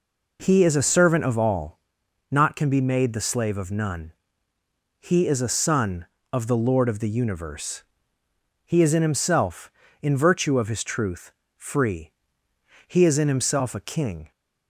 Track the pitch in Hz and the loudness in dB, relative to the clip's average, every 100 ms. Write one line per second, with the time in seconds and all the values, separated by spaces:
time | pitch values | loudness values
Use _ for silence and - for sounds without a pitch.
0 | _ _ _ _ - 190 170 147 - 175 | _ _ _ _ 2 4 4 2 2 4
1 | 175 160 131 113 113 92 76 _ _ _ | 4 4 0 0 0 0 -6 _ _ _
2 | _ _ _ 139 151 - 147 135 131 131 | _ _ _ 0 0 0 0 0 0 0
3 | 127 110 - 123 110 101 92 104 107 85 | 0 -2 -4 -2 -2 -4 -6 -4 -4 -6
4 | 80 _ _ _ _ _ _ _ _ _ | -12 _ _ _ _ _ _ _ _ _
5 | - 175 175 135 123 - - 147 107 87 | -2 0 2 -2 -2 -2 0 0 0 -4
6 | - _ _ 131 117 120 117 131 120 104 | -12 _ _ -6 0 0 2 2 0 -2
7 | 110 110 120 87 82 76 - - _ _ | -4 -2 -2 -4 -8 -10 -12 -14 _ _
8 | _ _ _ _ _ _ _ 170 160 165 | _ _ _ _ _ _ _ 2 4 4
9 | 160 143 - 160 98 - - _ _ _ | 0 0 0 0 0 -4 -20 _ _ _
10 | 147 139 165 180 - 131 107 110 - - | -2 2 2 2 0 0 0 -6 -6 -4
11 | 101 85 - _ _ _ - 147 120 85 | -4 -6 -14 _ _ _ -6 -2 -2 -4
12 | 78 _ _ _ _ _ _ - _ 180 | -12 _ _ _ _ _ _ -20 _ 4
13 | 175 143 147 135 - 143 127 104 - - | 4 4 2 0 0 -2 -4 -6 -8 -6
14 | 127 82 78 _ _ _ | -4 -6 -14 _ _ _